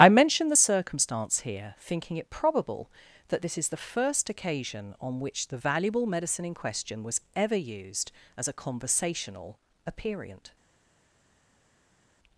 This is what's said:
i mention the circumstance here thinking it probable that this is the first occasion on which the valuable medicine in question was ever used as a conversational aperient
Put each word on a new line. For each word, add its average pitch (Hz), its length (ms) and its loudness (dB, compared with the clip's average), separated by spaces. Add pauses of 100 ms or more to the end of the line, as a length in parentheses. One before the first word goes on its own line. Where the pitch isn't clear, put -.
i 175 80 12
mention 294 400 6
the 294 80 4
circumstance 143 840 2
here 101 380 -6
thinking - 380 -6
it - 140 -6
probable 302 600 0 (380)
that - 140 0
this 170 160 -4
is 160 100 -2
the - 160 -6
first 269 460 0
occasion 123 720 -6
on 127 180 -4
which - 280 -6
the 131 100 -8
valuable 175 500 0
medicine 175 400 -2
in 175 80 -6
question 110 480 -6
was 113 180 -4 (160)
ever 214 200 2
used 104 560 -6 (240)
as 117 100 -6
a 139 80 -4
conversational 120 1040 -4 (300)
aperient 147 640 -10 (1900)